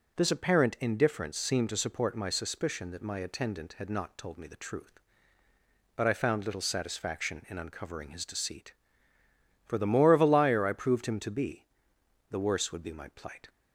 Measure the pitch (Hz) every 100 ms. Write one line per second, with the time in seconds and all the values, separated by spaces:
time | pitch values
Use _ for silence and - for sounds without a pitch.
0 | _ - 175 160 - 180 123 - 120 107
1 | 147 - 78 - - 131 110 107 120 -
2 | 113 110 95 - 110 - 156 - 90 87
3 | 104 98 90 - 120 92 80 - 98 104
4 | 85 - 90 82 76 - - 92 - _
5 | _ _ _ _ _ _ _ _ _ -
6 | 113 107 123 110 101 98 - 95 87 -
7 | 90 80 - 78 - 90 85 - 90 82
8 | 73 82 - - - 80 - _ _ _
9 | _ _ _ _ _ _ - 113 104 120
10 | 156 160 156 147 147 113 98 101 135 123
11 | - 110 - 107 113 - _ _ _ _
12 | _ _ _ 101 101 95 - 87 82 78
13 | 73 - - - - _ _